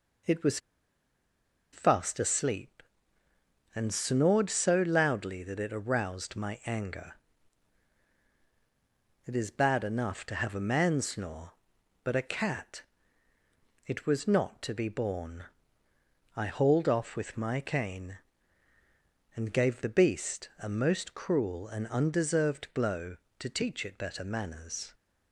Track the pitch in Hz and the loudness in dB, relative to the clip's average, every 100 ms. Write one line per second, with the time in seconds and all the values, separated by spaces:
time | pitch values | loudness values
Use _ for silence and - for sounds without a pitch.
0 | _ _ - 165 151 - _ _ _ _ | _ _ -2 2 2 0 _ _ _ _
1 | _ _ _ _ _ _ _ - - 107 | _ _ _ _ _ _ _ 2 4 4
2 | - - - - 143 101 - - _ _ | 0 -4 -2 0 -2 -4 -8 -20 _ _
3 | _ _ _ _ _ _ _ - 110 - | _ _ _ _ _ _ _ -4 -2 -2
4 | - 131 160 214 202 - - 180 175 165 | 0 4 6 4 2 0 4 4 4 4
5 | 156 113 98 92 90 98 104 107 104 123 | 4 2 -2 -8 -6 -4 -4 -4 0 2
6 | 98 92 - - 104 107 - 113 98 - | 2 -4 -8 -6 -6 -6 -4 -4 -4 -8
7 | - - _ _ _ _ _ _ _ _ | -12 -18 _ _ _ _ _ _ _ _
8 | _ _ _ _ _ _ _ _ _ _ | _ _ _ _ _ _ _ _ _ _
9 | _ _ - 123 107 - 139 131 104 117 | _ _ -4 -2 -2 2 4 4 0 0
10 | 113 95 - 101 110 98 101 135 175 151 | -2 -4 -8 -4 -4 -2 0 2 4 2
11 | - - 87 76 82 _ _ _ _ _ | -2 -6 -8 -10 -16 _ _ _ _ _
12 | - 127 - - 214 113 - - - _ | -2 -2 -2 -2 -2 -2 -8 -18 -20 _
13 | _ _ _ _ _ _ _ _ - 127 | _ _ _ _ _ _ _ _ -8 -4
14 | - 143 - 196 98 - - 110 110 104 | 0 0 4 4 2 -6 -8 -2 -2 0
15 | 110 90 82 85 85 _ _ _ _ _ | 0 -2 -6 -10 -16 _ _ _ _ _
16 | _ _ _ - 104 - 139 156 156 117 | _ _ _ -6 -6 2 4 6 4 2
17 | - - - 110 110 131 - 147 104 92 | 0 -8 -6 -6 -4 -4 -2 -2 -2 -8
18 | 92 95 _ _ _ _ _ _ _ _ | -12 -14 _ _ _ _ _ _ _ _
19 | _ _ _ - 113 127 123 120 117 143 | _ _ _ -6 0 2 2 0 0 6
20 | 180 92 - - - - 107 104 139 185 | 6 4 -6 -10 -14 -10 -4 0 2 0
21 | - - - 165 101 87 107 107 113 123 | -4 -12 0 0 2 -4 -8 -6 -2 2
22 | 156 165 151 160 151 139 - - 113 90 | 2 2 2 2 2 -2 -6 0 0 0
23 | 87 85 _ _ 123 - 233 - 98 95 | -6 -12 _ _ -8 -2 -4 -4 -10 -6
24 | 95 - 95 113 95 80 82 - - _ | -8 -6 -4 -4 -4 -8 -10 -10 -10 _
25 | _ _ _ | _ _ _